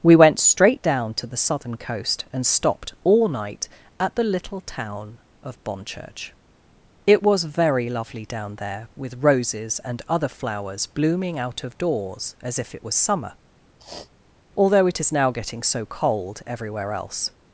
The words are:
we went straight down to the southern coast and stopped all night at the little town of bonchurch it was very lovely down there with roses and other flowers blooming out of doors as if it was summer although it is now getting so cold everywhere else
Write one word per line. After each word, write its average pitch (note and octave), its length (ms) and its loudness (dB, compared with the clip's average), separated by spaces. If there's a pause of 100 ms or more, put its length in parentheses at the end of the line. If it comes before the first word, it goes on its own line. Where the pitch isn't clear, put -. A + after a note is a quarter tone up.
we E3+ 120 10
went D#3+ 240 8
straight - 420 4
down B2 340 0
to - 120 -8
the A#2+ 100 -8
southern C3 380 -2
coast - 580 -6
and C3 120 -2
stopped - 580 0
all A3 240 6
night G#2+ 400 -6 (320)
at F#3 160 -2
the A#3 80 0
little F#3+ 380 -2
town G#2+ 580 -10 (240)
of - 200 -14
bonchurch - 680 -10 (760)
it G3+ 180 6
was G3 220 2
very D3 460 2
lovely A#2 360 -6
down G#2 320 -8
there G2+ 380 -8
with B2+ 280 -8
roses A#2+ 600 2
and A#2+ 240 -6
other D#3 220 0
flowers G2+ 580 -6
blooming E3+ 500 0
out B2 260 -6
of B2 140 -10
doors G#2 640 -4
as - 180 -6
if - 140 -8
it - 120 -14
was B2 120 -6
summer D3+ 380 -2 (1200)
although G3 320 6
it F3+ 100 -2
is D#3 140 -4
now C#3 180 4
getting A#2 320 -8
so A2+ 240 -2
cold G#2+ 600 -2
everywhere G#2+ 460 -6
else F#2+ 380 -8 (240)